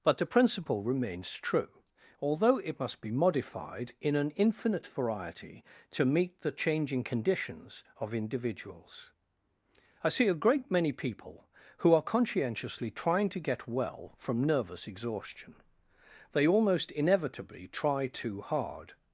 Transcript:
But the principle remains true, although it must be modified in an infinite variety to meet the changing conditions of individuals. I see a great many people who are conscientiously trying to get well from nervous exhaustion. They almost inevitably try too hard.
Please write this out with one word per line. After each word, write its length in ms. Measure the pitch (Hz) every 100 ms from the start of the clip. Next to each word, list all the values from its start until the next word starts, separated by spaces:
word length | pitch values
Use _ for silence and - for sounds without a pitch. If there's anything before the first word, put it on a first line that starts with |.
But 140 | - 139
the 80 |
principle 560 | 165 240 247 - 156 110
remains 500 | 104 135 113 90 92
true, 480 | - - 165 - - _ _ - _
although 380 | 147 156 220 262
it 220 | 160 -
must 220 | 127 -
be 100 | 107
modified 840 | 123 180 147 - 92 76 92 120 -
in 140 | 151
an 160 | 147 147
infinite 560 | 147 214 214 226 185 -
variety 760 | - 120 104 85 - - 113 - - _
to 140 | -
meet 340 | 131 156 180 _
the 120 | 156
changing 520 | - 170 156 139 131
conditions 800 | 120 120 113 92 - 80 - - _ -
of 160 | 107
individuals. 960 | 113 107 127 120 101 98 85 - - - _ _ _ _ _ _ _ _ _
I 80 | 160
see 180 | - 233
a 60 |
great 380 | 165 214 285 -
many 220 | 180 160
people 560 | 127 127 101 - - _ _ - _
who 160 | 170
are 80 | 165
conscientiously 880 | - 233 247 190 131 113 110 - 117
trying 380 | - 170 180 202
to 100 | 180
get 280 | 151 123 -
well 460 | 123 120 - 85 -
from 280 | - 117
nervous 440 | 143 147 95 - -
exhaustion. 680 | 98 117 104 - - - - _ _ _ _ - - -
They 160 | 147 151
almost 440 | 208 214 175 -
inevitably 760 | 151 156 190 151 - 92 - 90
try 400 | - 151 139 131
too 340 | - 117 98
hard. 520 | - 151 90 76 80 - _